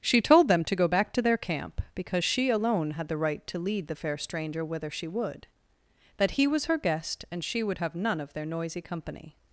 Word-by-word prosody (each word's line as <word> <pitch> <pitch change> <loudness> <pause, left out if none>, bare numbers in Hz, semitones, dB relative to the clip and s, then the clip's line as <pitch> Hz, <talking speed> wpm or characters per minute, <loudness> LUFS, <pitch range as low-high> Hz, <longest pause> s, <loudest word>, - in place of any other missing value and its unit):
She 240 - +5
told 315 +9 +8
them 170 -3 +5
to 195 - -1
go 180 -2 +4
back 180 +4 +2
to 245 - +2
their 235 -1 +4
camp, 165 -8 -5
because 180 -1 -2
she 255 +7 +2
alone 215 -9 +1
had 160 0 -7
the 160 - -2
right 155 -1 -2
to 180 - -5
lead 195 -2 -3
the 160 - -5
fair 150 -1 -4
stranger 160 +1 -5
whither 160 -1 -5
she 165 - -6
would 230 +9 -5 0.7
that 195 -1 +3
he 275 - +4
was 295 +1 +1
her 330 -1 +2
guest 160 - -2
and 175 -1 -5
she 230 -1 -1
would 195 -3 -2
have 170 -1 -4
none 195 -1 -1
of 145 -1 -9
their 155 0 -6
noisy 165 +2 -5
company. 160 -2 -10
175 Hz, 235 wpm, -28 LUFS, 160-215 Hz, 0.7 s, told